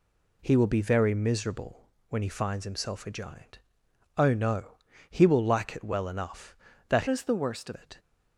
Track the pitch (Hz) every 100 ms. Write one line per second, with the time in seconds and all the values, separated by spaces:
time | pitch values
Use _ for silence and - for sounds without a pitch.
0 | _ _ _ _ - 131 113 113 104 117
1 | 107 104 110 117 113 - - - _ _
2 | _ 113 98 - 101 98 98 92 - 98
3 | - 104 101 - - - _ _ _ _
4 | _ - 143 113 113 107 - _ _ -
5 | _ - 180 139 110 113 104 - 107 101
6 | 92 92 90 - - _ - _ _ 123
7 | - 262 - 214 135 113 - - _ -
8 | _ _ _